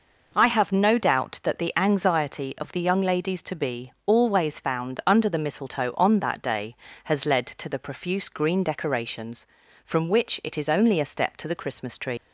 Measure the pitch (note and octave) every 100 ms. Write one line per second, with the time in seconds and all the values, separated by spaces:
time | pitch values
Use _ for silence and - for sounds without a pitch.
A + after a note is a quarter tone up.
0 | _ _ _ - A3+ A3 F#3 F#3+ G#3 A3+
1 | F#3 C3+ - - - - E3+ - G3 G3+
2 | F#3+ E3 D3 - C3+ - - F3+ F3 F#3
3 | F#3+ F3+ F3 F#3 - E3 C#3 A#2+ B2 _
4 | - A3+ A#3+ G3+ D#3 - C#3+ B2+ B2+ C3
5 | - A3 G#3+ E3 D3+ - C3+ - B2 -
6 | G3 G#3+ B2+ - C3 A2 G#2+ - - -
7 | - D3 D3+ C3 A#2+ - - C#3 - C3+
8 | F3 F#3+ - - D#3 F#3 E3 D3 D#3 B2+
9 | A#2 - A2+ A#2 - _ _ - _ D#3+
10 | E3 A3 - - - - D3 E3 A#3 F3+
11 | C#3+ - C3 - D3+ - C#3+ - B2 -
12 | - A#2+ _